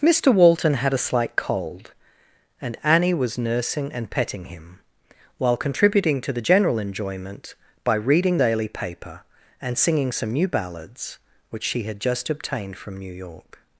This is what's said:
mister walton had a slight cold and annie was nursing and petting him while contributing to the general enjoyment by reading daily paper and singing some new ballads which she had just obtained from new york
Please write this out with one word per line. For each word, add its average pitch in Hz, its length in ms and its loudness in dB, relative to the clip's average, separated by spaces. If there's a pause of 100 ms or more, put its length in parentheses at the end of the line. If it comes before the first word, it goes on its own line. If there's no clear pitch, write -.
mister 311 280 6
walton 170 440 6
had 131 200 0
a - 120 -2
slight 120 280 0
cold 92 580 -4 (640)
and 123 240 -6
annie 170 300 4
was 131 240 -2
nursing 123 560 -2
and 117 160 -6
petting 104 360 -4
him 85 340 -16 (580)
while 123 180 2
contributing 165 680 2
to 131 120 -6
the 120 80 -4
general 170 400 4
enjoyment 98 760 -6 (280)
by 117 120 4
reading 160 460 2
daily 113 260 2
paper 87 540 -10 (400)
and 123 160 -4
singing 143 340 0
some 113 220 -4
new 170 140 2
ballads 92 720 -6 (320)
which 110 120 -8
she 117 200 -4
had 104 160 -6
just 123 320 -2
obtained 104 480 -6
from 95 180 -10
new 95 160 -10
york 87 500 -14 (160)